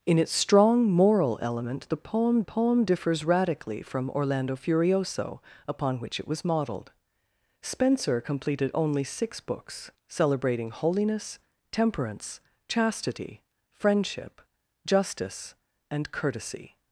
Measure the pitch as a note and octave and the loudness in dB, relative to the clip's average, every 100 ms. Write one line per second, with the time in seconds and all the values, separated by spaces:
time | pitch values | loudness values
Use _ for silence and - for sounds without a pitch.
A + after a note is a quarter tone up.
0 | - E3 D#3 - - G3+ G#3+ A#3+ A3+ F3 | 4 4 4 0 6 8 8 6 4 6
1 | G3 G#3+ C3+ - A#2+ A#2+ A#2+ C#3 - D3+ | 6 6 2 0 -2 -2 -4 -6 -4 -6
2 | - A3 A#3 A#3+ G3+ - A#3 A#3+ G3 F3 | -2 0 2 2 0 -2 2 2 2 0
3 | E3 D#3+ D3+ F3+ F#3 D3 - G#2+ - C3 | 0 0 2 2 2 -2 -6 -8 -6 -4
4 | C3 C#3+ C#3 C3+ C3 C3 - D#3+ E3+ F#3+ | -2 -2 0 0 -2 -4 0 2 2 2
5 | F#3 - - - - - - - C#3 B2+ | 0 -6 -6 -10 -18 -14 -10 -4 -2 -2
6 | A#2 - - D#3 F3 D#3+ B2+ G2 - _ | -6 -8 -6 -4 -2 -2 -2 -8 -10 _
7 | _ _ _ _ _ _ - - C4 C4+ | _ _ _ _ _ _ -12 0 2 2
8 | - A#2+ - C#3 - C#3+ C3+ - D#3 C#3+ | 2 -2 -2 -4 -2 -2 -2 0 0 0
9 | C3+ - A3+ - - G#2+ - - - _ | -2 -4 -6 -6 -8 -8 -8 -16 -18 _
10 | _ - D#3 C3+ C3 A#2 A2+ - D#3+ F#3 | _ 0 2 2 0 -2 -4 -2 0 2
11 | G#3 G#3+ - - _ _ _ - A3+ F#3 | 0 -2 -8 -18 _ _ _ 0 0 0
12 | A#2 G#2 - - _ _ _ A#3 A3+ - | -6 -6 -12 -16 _ _ _ 0 0 -2
13 | - - - G#2+ _ _ _ _ G#3 G3+ | -6 -6 -10 -12 _ _ _ _ 2 2
14 | F#3+ - - _ _ _ _ _ - G2 | 0 -6 -12 _ _ _ _ _ 0 2
15 | G2 - F#2 - - _ _ _ _ D3 | 2 -6 -8 -8 -16 _ _ _ _ -6
16 | D3+ - D3 A2+ - - C3 _ _ | -6 -4 -4 -4 -10 -12 -16 _ _